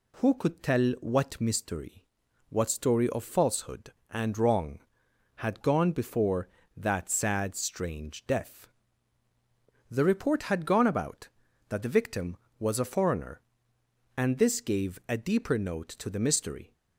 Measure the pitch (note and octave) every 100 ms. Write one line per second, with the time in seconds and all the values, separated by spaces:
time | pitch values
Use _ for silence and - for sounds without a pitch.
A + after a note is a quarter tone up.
0 | _ - B3+ C4+ E3 - - B2 B2 B2+
1 | - B2+ C#3+ - A2+ G#2+ - D#2 C#2 -
2 | _ _ _ _ _ G#2+ A2+ - C3+ A#2
3 | A#2+ A#2 - - C#3+ - - B1+ - _
4 | _ A2+ A2+ G#2 A#2 G#2+ D2+ D2 _ _
5 | _ _ _ - A2+ G2+ C#3+ D3+ F3 D#3+
6 | A2+ A#2+ G#2 F#2 F2 _ _ - G2+ G2
7 | - - A2 G2+ G2 - - - F2 D#2
8 | D2+ - - B2+ - - - _ _ _
9 | _ _ _ _ _ _ _ _ _ A#2+
10 | D#3 F#3+ C#4 D4 - F#3+ D#3 G3+ A#3+ C3+
11 | D2 - - _ _ _ _ G#2 A#2 F#3+
12 | A3+ G#2 F2 F2 _ _ G#2+ A2 B2 -
13 | F#3 G#2 B1 - _ _ _ _ _ _
14 | _ - B2+ C3 A#3+ - - G2 F#2+ F2+
15 | - A#2 D3 A3+ - A#2+ F#2+ E2 D#2+ -
16 | G#2 G2 B2 D3 - C2+ - _ _